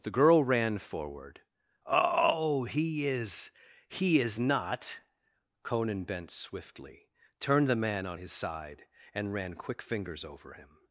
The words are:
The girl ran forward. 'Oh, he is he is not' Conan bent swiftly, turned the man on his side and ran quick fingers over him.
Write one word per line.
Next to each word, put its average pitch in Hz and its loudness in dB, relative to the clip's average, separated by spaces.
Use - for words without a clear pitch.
The 110 -6
girl 147 8
ran 113 2
forward. 71 -8
'Oh, 151 2
he 147 0
is 123 -4
he 175 4
is 113 0
not' 120 0
Conan 110 -2
bent 90 -8
swiftly, - -12
turned 143 4
the 123 4
man 104 0
on 87 -6
his 90 -10
side 78 -8
and 101 -2
ran 92 -4
quick - -8
fingers 92 -6
over 71 -14
him. - -20